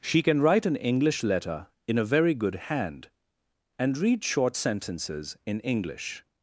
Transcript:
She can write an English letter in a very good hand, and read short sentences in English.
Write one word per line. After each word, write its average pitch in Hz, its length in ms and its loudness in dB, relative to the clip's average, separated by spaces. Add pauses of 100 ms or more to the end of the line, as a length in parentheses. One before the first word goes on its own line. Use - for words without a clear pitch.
She 160 220 2
can 151 180 4
write 175 240 4
an 165 100 2
English 127 480 2
letter 90 440 -2 (200)
in 117 120 2
a 113 40 2
very 156 300 2
good 104 220 0 (140)
hand, 87 400 -4 (680)
and 131 180 0
read 214 280 2
short 127 340 0
sentences 85 880 -4
in 107 140 -2
English. 107 640 -4 (200)